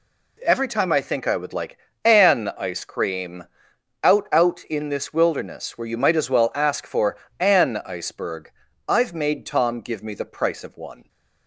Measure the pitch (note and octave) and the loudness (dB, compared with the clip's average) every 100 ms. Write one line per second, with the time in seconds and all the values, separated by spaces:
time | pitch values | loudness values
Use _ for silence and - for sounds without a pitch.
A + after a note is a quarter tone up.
0 | _ _ _ _ E3+ F#3+ C4 A3+ F#3 D3 | _ _ _ _ 0 0 0 -2 2 0
1 | B2+ C#3+ B2+ F#2+ F2+ F2 E2+ - _ _ | 0 -4 -2 -2 -2 -6 -6 -10 _ _
2 | A3+ A3 F#3 C3 G#2 - G2 F2+ - - | 4 6 6 4 -2 -4 -6 -6 -10 -4
3 | G#2 F#2 F2+ F2 - _ _ _ _ _ | -2 -2 -6 -10 -16 _ _ _ _ _
4 | E3 G#3 - D#3 F3+ F3 - D3+ D3 C#3+ | 2 2 2 2 2 0 -6 -6 -4 -6
5 | - D#3 E3+ C#3+ G2 D2+ - - A#2 A2+ | -4 2 2 2 -6 -10 -12 -10 -6 0
6 | D3 D#3+ B2+ B2+ A#2 C#3+ D3+ C#3+ - A#2+ | 2 2 2 2 2 2 -2 -2 -4 0
7 | G#2 - _ _ F#3+ G3 D3 G#2+ - F2+ | 0 -2 _ _ 2 4 2 -2 -6 -8
8 | - - F2+ D#2+ D#2 _ _ _ - F#3+ | -8 -8 -8 -8 -12 _ _ _ -2 0
9 | A#3+ E3 D3+ C#3+ A2 C#3+ A#2+ A#2+ G#2+ G#2+ | 0 -2 -2 -2 -2 0 0 -2 -6 -6
10 | A2 G2+ G#2 - G#2+ - F2+ - D#2 B1 | -6 -8 -8 -2 -2 -2 -12 -12 -14 -14
11 | _ _ _ _ | _ _ _ _